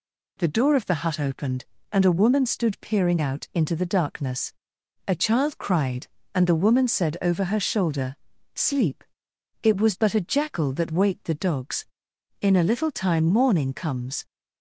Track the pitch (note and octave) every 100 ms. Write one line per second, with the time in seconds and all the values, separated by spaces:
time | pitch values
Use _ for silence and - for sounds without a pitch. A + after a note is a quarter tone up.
0 | _ _ _ _ E3 A3 C#4 C#4+ - D#3
1 | E3 D#3 C#3 - C#3 B2+ - - _ G3+
2 | F#3 E3+ A3+ C#4 B3+ - A#3 - - G#3
3 | F3+ F3 C#3 C3+ - E3+ D#3 E3 F3+ G3
4 | D3+ - C3+ C3 - _ _ _ _ _
5 | - F3 - A#3 D4 - - F3 C3+ B2+
6 | - _ _ F3+ F3+ E3 G3+ B3 B3+ -
7 | D#3 D3+ F3 F3 F#3 G#3 - A3 F3 C#3
8 | C3 C3+ - - - - - C#4 F3 -
9 | - _ _ _ _ _ A3 F#3+ A3 -
10 | G#3+ A3 F3 C#4+ D4+ - C#3+ C#3+ E3 D#3+
11 | G3+ F#3 - D3+ F#3+ C#3 B2+ - - _
12 | _ _ _ _ G3+ F#3 E3 A#3+ D#4+ -
13 | F#3 E3 D#3+ G#3+ C4 F3 C3+ - D#3+ B2+
14 | B2 - - _ _ _